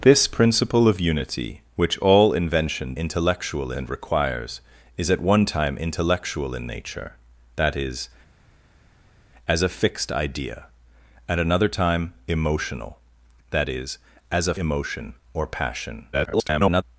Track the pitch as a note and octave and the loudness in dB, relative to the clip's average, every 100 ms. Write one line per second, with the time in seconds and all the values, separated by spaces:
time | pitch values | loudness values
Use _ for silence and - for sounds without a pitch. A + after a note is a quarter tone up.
0 | B2+ C#3 - - A#2 A2+ A#2+ A#2+ A2+ F#2+ | 8 6 4 4 4 4 2 4 4 4
1 | E2+ D2+ C2+ - A1+ - _ - E2+ - | 0 0 -2 -6 -8 -10 _ -2 0 2
2 | F#2+ G2 G#2+ D2 E2 D#2+ D#2 - B1+ B1+ | 6 8 6 4 0 0 0 -4 -8 -6
3 | E2 F2 E2+ F2+ - D2+ C2 B1+ B1 C2 | -4 0 0 -2 -6 -6 -6 -6 -8 -10
4 | - D#2 C#2 A#1+ A1+ - _ - - - | -2 0 0 -4 -10 -14 _ -20 -16 -6
5 | E2+ F#2 F2+ G#2 G2+ D#2+ D2 C#2 E2 - | -2 0 4 4 4 0 -2 -2 -6 -2
6 | E2+ F2+ - D#2 C#2 B1+ A#1+ A1+ - - | 0 0 -2 -6 -6 -6 -8 -10 -12 -12
7 | - - _ _ _ - D2+ C#2+ C2+ B1 | -14 -18 _ _ _ -2 -2 0 -6 -8
8 | - - _ _ _ _ _ _ _ _ | -12 -18 _ _ _ _ _ _ _ _
9 | _ _ _ - - E2 F2+ - G#2 - | _ _ _ -10 -2 2 2 2 -2 0
10 | - B1+ D2+ C2 B1+ - - _ _ _ | -6 -4 -4 -4 -8 -10 -18 _ _ _
11 | - - - E2+ E2 F2+ G#2 - F2 E2+ | -20 -18 -4 0 2 2 2 2 0 0
12 | E2+ - - E2 D#2 D#2 - B1 G1+ - | -2 -10 -4 -2 0 -2 -4 -10 -12 -16
13 | _ _ _ _ _ D#2+ C#2+ B1+ C2+ - | _ _ _ _ _ -4 -2 -6 -8 -14
14 | _ - _ F2 F2 E2+ E2 C#2+ C#2 - | _ -20 _ -2 0 -2 -2 -2 -4 -10
15 | A1+ - _ D#2+ D2+ - B1 - - A1+ | -12 -18 _ -6 -6 -4 -6 -6 -12 -14
16 | - C#2 - - - D2+ G2 F2+ - | -6 -4 -2 -2 0 2 4 2 0